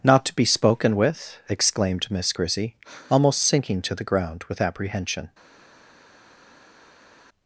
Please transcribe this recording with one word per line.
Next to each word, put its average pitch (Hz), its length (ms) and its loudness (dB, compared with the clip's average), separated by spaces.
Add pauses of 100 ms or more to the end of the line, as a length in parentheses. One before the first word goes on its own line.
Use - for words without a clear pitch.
"Not 135 220 6
to - 80 -6
be 123 120 0
spoken 113 500 2
with!" 120 420 -2 (120)
exclaimed 95 600 -2
Miss 92 240 -4
Grizzy, 98 460 -4 (340)
almost 139 300 4
sinking 110 420 0
to - 120 -4
the 107 80 -8
ground 90 440 -2
with - 140 -6
apprehension. 92 680 -4 (2250)